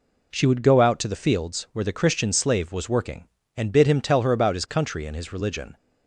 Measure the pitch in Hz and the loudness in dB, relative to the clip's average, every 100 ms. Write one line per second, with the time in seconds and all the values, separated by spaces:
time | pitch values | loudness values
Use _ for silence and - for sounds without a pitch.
0 | _ _ _ - 135 123 135 131 120 113 | _ _ _ 0 0 4 6 6 6 2
1 | 107 98 160 98 85 - - 110 101 - | -6 -4 -2 -2 -4 -10 -10 -6 -4 0
2 | 165 - 107 - 139 107 80 92 - 120 | 0 0 -2 -2 0 -2 -2 -8 -2 -4
3 | - - - _ _ - 110 139 147 147 | -4 -14 -18 _ _ -6 0 4 4 2
4 | - 139 123 117 110 92 - 160 156 82 | 2 0 2 2 0 0 -4 -4 -4 -6
5 | 76 78 82 92 104 80 60 - _ _ | -8 -10 -10 -6 -6 -6 -12 -20 _ _